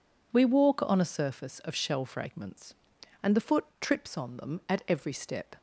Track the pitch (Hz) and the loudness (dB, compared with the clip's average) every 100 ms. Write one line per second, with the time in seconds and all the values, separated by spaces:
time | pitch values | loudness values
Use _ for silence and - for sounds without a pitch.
0 | _ _ _ 240 254 269 285 269 - 190 | _ _ _ 4 6 6 6 4 2 2
1 | 175 - 139 - 131 - - - - 139 | 2 0 -4 -4 -12 -10 -8 -6 -2 -2
2 | 131 - 120 - 98 - - - _ _ | -2 -6 -8 -8 -12 -14 -20 -20 _ _
3 | - _ 202 208 - 302 - _ - 277 | -20 _ 2 2 2 0 0 _ -2 -2
4 | - - 123 123 131 165 - 190 - 165 | -2 -10 -10 -10 -8 -8 -4 -4 0 -2
5 | 151 131 - 110 - - | -2 -10 -8 -8 -8 -16